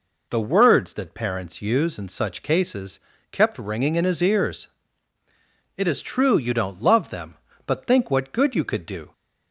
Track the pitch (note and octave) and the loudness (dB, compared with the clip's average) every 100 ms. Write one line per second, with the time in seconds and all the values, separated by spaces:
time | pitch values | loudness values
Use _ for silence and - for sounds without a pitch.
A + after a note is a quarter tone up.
0 | _ _ _ A#2 A2 F3 A#3+ E3 F#2 - | _ _ _ -4 0 4 6 6 2 -8
1 | F#2 - G#2+ F#2 F2 - G#2 B2+ E3 - | -10 -6 -4 -4 -8 -6 -2 0 0 -4
2 | G2 - G#2 - - E3 F3+ G#2 F#2+ - | -8 -4 -4 -4 -2 0 0 -6 -10 -12
3 | _ _ _ - A3 - G2+ G#2+ C#3 E3 | _ _ _ 0 0 0 -4 -2 0 0
4 | F3+ D3+ F3+ G#3 B2 E2 - _ _ _ | 0 0 0 2 -2 -4 -14 _ _ _
5 | _ _ _ _ _ _ _ - F#3+ C3+ | _ _ _ _ _ _ _ -4 -2 -2
6 | - - C4+ G3 A#2+ A#2 G2 F#2+ B2+ A3 | -4 0 2 2 2 0 -2 0 4 4
7 | D#3+ F#2 D#2+ - _ _ - C3 - C4 | 2 -10 -10 -16 _ _ -4 -4 4 2
8 | - C3 C3 - C4+ G3 C3 A2+ E2+ F#2 | 4 0 0 -2 0 0 -2 -4 -4 -10
9 | D2+ _ _ _ _ | -10 _ _ _ _